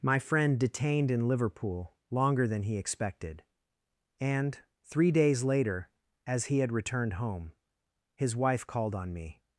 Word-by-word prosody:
My 135 +1 +4
friend 145 0 +3
detained 140 +3 +1
in 120 -1 +1
Liverpool 105 -7 -2 0.2
longer 130 0 +3
than 110 -2 -2
he 105 +1 -2
expected; 90 -5 -5 0.8
and, 135 0 -1 0.2
three 165 +3 +3
days 145 -6 +5
later, 130 -10 0 0.4
as 125 -2 -1
he 140 -1 +2
had 130 -3 +1
returned 115 -1 -2
home, 90 -6 -6 0.6
his 125 -4 -1
wife 130 -1 +1
called 110 -3 -3
on 90 -2 -6
me. 80 -1 -12
125 Hz, 145 wpm, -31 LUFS, 105-135 Hz, 0.8 s, days